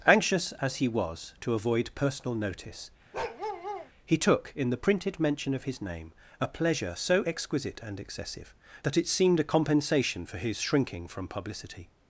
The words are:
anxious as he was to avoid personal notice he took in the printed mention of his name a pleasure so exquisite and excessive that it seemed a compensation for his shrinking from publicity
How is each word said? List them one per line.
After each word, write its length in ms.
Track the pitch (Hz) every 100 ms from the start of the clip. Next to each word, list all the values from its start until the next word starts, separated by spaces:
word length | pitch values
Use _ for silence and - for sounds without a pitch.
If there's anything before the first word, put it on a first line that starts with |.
| -
anxious 440 | 208 - 185 -
as 240 | - 135 -
he 100 | 127
was 480 | 110 85 82 - -
to 120 | -
avoid 380 | 113 110 117 117
personal 400 | - 143 - 127
notice 560 | 117 104 87 87 - - - - - 480 453 415 359 370 392 311 -
he 140 | - 160
took 340 | 214 151 - -
in 140 | 123
the 60 | 123
printed 440 | - 202 196 175
mention 340 | 156 147 -
of 80 | 135
his 180 | - 127
name 320 | 95 85 80 - - -
a 80 | 131
pleasure 480 | - 165 147 92 87
so 260 | - 185 190
exquisite 560 | 165 - 147 98 -
and 160 | 107 98
excessive 560 | - - - - - - - -
that 120 | 147 170
it 120 | 165
seemed 320 | - 185 170
a 40 |
compensation 840 | 147 160 151 147 143 151 120 - 85
for 120 | 90
his 220 | 113 101
shrinking 480 | - 147 123 87 85
from 180 | - 92
publicity 640 | 104 95 104 - - 90 _